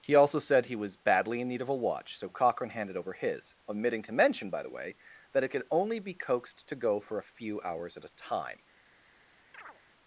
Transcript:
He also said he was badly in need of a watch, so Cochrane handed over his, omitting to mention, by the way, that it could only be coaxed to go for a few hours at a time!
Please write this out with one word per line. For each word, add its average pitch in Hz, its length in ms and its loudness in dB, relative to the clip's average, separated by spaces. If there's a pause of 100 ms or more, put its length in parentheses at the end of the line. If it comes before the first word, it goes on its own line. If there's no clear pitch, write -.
He 143 120 2
also 143 240 8
said 131 260 4
he 123 100 -6
was 104 220 -6
badly 104 440 2
in 123 60 -4
need 123 140 -4
of 127 80 -4
a 139 60 2
watch, 95 420 -2
so - 100 -8
Cochrane 117 440 2
handed 101 260 -6
over 90 160 -6
his, - 420 -4 (120)
omitting 110 360 -2
to 107 100 -10
mention, 127 360 2
by 76 140 -4
the 67 80 -8
way, 64 260 -10 (380)
that 135 100 4
it 131 60 -2
could 131 220 -4
only 208 280 0
be 190 140 -10
coaxed - 560 -4
to - 60 -6
go 113 240 2
for 107 180 -6
a 98 60 -4
few 104 400 -8
hours 85 340 -6
at 85 80 -16
a - 100 -20
time! 67 460 -6 (1500)